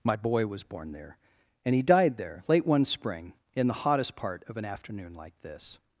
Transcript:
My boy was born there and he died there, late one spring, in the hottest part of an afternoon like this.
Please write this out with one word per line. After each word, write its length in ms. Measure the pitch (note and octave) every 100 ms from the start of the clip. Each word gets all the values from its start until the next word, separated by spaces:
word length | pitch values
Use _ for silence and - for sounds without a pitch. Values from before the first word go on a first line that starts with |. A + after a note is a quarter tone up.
My 120 | A#2+
boy 320 | G#2+ A2+ A#2 A2
was 160 | G2+
born 280 | - F#2+ D#2
there 260 | D2 D2 - _ _ _ _
and 100 | B2+
he 60 | B2+
died 360 | C3 F3+ F3 A2
there, 260 | F2 D#2+ -
late 180 | E3
one 200 | E3 C#3+
spring, 480 | C3+ - A#2 E2+ E2+ - _
in 120 | C3 B2
the 60 |
hottest 420 | A2+ D3 C#3+ B2
part 280 | - G#2 F2 -
of 100 | A2
an 80 |
afternoon 480 | G#2+ G2 - G#2 F2
like 200 | E2 D#2+ _
this. 360 | D#2+ D2 - - _ _